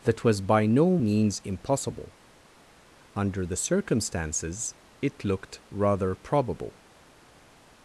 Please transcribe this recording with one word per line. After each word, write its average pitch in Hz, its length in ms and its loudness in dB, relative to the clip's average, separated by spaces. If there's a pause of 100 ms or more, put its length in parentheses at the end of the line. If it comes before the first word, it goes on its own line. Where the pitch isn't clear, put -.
That - 200 0
was 104 180 4
by 107 240 4
no 151 320 4
means 107 460 2
impossible: - 760 -6 (1000)
under 98 280 -2
the 90 120 -4
circumstances 95 1160 -4 (260)
it - 240 -4
looked - 360 -4 (100)
rather 101 440 0
probable. 110 640 -4 (1080)